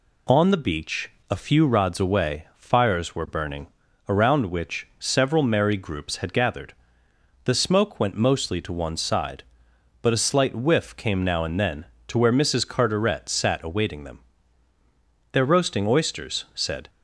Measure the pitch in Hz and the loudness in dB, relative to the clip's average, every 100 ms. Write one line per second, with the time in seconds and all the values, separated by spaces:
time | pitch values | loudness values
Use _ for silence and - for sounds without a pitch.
0 | _ _ - 135 185 196 127 80 80 - | _ _ 4 6 6 2 0 -2 -4 -10
1 | - _ _ 98 - 147 156 113 95 85 | -10 _ _ -10 2 4 6 4 2 0
2 | 92 98 80 73 - _ - 120 120 87 | 2 2 0 -4 -12 _ 0 2 4 0
3 | 82 - 80 80 76 71 71 _ _ _ | -4 -8 -6 -6 -6 -8 -12 _ _ _
4 | - 101 117 147 98 85 82 - - _ | -2 2 4 2 0 -4 -6 -10 -12 _
5 | - - 135 160 131 107 104 104 92 73 | -2 0 2 2 2 2 2 0 -4 -10
6 | - - 92 - 120 71 71 - _ _ | -8 -8 -4 0 -2 -4 -16 -20 _ _
7 | _ _ _ _ - 127 - 185 208 - | _ _ _ _ -2 -2 2 2 2 -2
8 | 101 95 123 135 - 90 78 85 80 82 | -4 0 2 2 -2 -6 -4 -4 -4 -4
9 | - 101 71 67 - _ _ _ _ _ | -2 -2 -4 -10 -20 _ _ _ _ _
10 | 120 113 - 139 135 113 135 147 - - | 0 0 0 0 0 0 0 0 0 -6
11 | 117 95 92 85 80 87 98 76 - _ | -2 0 0 0 -2 -2 -2 -4 -14 _
12 | - 117 117 127 151 123 - - 117 107 | -6 0 2 2 0 -2 -4 0 0 0
13 | 110 73 - - 104 82 82 92 107 76 | -2 -2 -6 -2 -2 -2 -4 -4 -4 -6
14 | 69 60 _ _ _ _ _ _ _ _ | -14 -18 _ _ _ _ _ _ _ _
15 | _ _ _ 135 131 180 175 107 104 139 | _ _ _ -2 2 2 2 -2 2 2
16 | 156 - 65 - - - - 69 - _ | 0 -8 -8 -10 -10 -8 -6 -6 -10 _